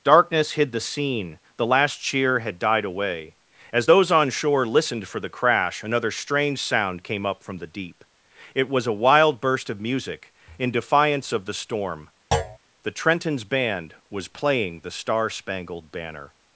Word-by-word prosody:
Darkness 155 +1 +6
hid 150 -3 +1
the 115 - -3
scene. 115 - -4 0.2
The - - 0
last 135 +4 +3
cheer 130 -2 +1
had 110 -6 -7
died 110 +2 +2
away. 90 -5 -5 0.4
As 120 0 +1
those 185 +5 +6
on 155 -4 +5
shore 140 0 +1
listened 115 - 0
for - - -6
the - - -8
crash, - - +1
another 120 +2 -1
strange 145 -1 -1
sound 90 -3 -1
came 100 -3 -5
up 100 -1 -4
from 100 - -11
the - - -12
deep. 85 +1 -13 0.5
It 130 0 +1
was 130 -3 -1
a - - +1
wild 150 +8 +5
burst 130 -1 -1
of 110 -4 -7
music 125 +4 -6 0.2
in 125 -1 -2
defiance 145 +4 +2
of 95 - -3
the 105 - -6
storm. 90 -9 -6 0.7
The - - -4
Trenton's 160 - 0
band 100 - -2
was 95 -4 -8
playing 110 - -2
the - - -11
"Star 110 0 -2
Spangled 90 -6 -9
Banner." 75 -4 -12
120 Hz, 170 wpm, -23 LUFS, 95-140 Hz, 0.7 s, Darkness